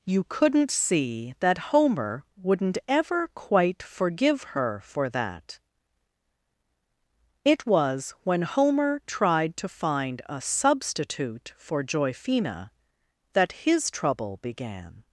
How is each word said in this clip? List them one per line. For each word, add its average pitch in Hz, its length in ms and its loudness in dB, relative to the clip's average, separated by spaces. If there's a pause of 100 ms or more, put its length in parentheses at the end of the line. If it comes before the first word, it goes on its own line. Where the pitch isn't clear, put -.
You 190 180 0
couldn't 294 480 2
see 123 680 -2
that 185 300 0
Homer 160 560 2 (100)
wouldn't 190 420 0 (100)
ever 330 480 0
quite 180 480 2
forgive 214 600 0 (120)
her 113 280 -2
for 139 280 -4
that. 107 500 -6 (1800)
It 294 220 4
was 139 480 2 (100)
when 175 180 2
Homer 285 640 2
tried 165 520 0
to 196 100 -6
find 135 600 -4
a 139 120 -8
substitute - 1160 -2
for 147 260 -4
Joyphena 139 880 -2 (640)
that 185 200 2
his - 380 0
trouble 113 500 -4
began. 104 720 -10